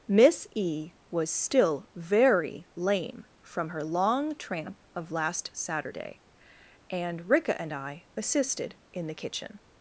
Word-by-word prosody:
Miss 235 +10 +8
E. 165 -5 -3 0.2
was 165 -2 -1
still 160 - +3
very 180 - +4
lame 200 +6 -1 0.2
from 170 -2 -5
her 155 -2 -5
long 225 - +1
tramp 185 - -7 0.2
of 170 -2 -8
last 165 +1 -1
Saturday, - - -5 0.7
and 175 -2 -4
Ricka 305 +5 +4
and 155 -2 -6
I 140 +3 -8
assisted 270 +4 0 0.2
in 175 -3 -6
the 155 - -7
kitchen. 205 +6 -7
175 Hz, 130 wpm, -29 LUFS, 160-220 Hz, 0.7 s, Miss